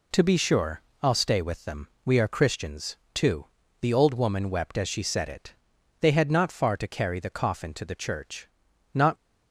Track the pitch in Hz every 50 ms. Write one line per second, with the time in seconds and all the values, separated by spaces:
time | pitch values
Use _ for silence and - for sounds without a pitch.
0 | _ _ - - 175 180 190 160 - - 165 110 82 80 78 - _ _ _ _
1 | - 135 120 - - - 117 95 82 82 82 - - - 76 73 73 _ _ _
2 | _ 127 127 123 110 107 - - 147 120 - - - 80 73 73 - - - _
3 | _ _ _ - - 131 87 73 67 _ _ _ _ _ _ _ - 120 117 127
4 | 147 151 123 120 123 107 98 98 98 98 92 87 82 _ - 110 95 - - 113
5 | 98 - - 104 80 71 67 - _ - - _ _ _ _ _ _ _ _ _
6 | - 160 143 165 156 143 151 165 185 - - - 147 117 101 - - - - -
7 | 117 90 90 90 - 95 _ - - 107 90 - - 80 76 - 101 82 90 -
8 | - - 92 76 71 _ - - - _ _ _ _ _ _ _ _ _ _ 135
9 | 143 160 - _ _ _ _ _ _ _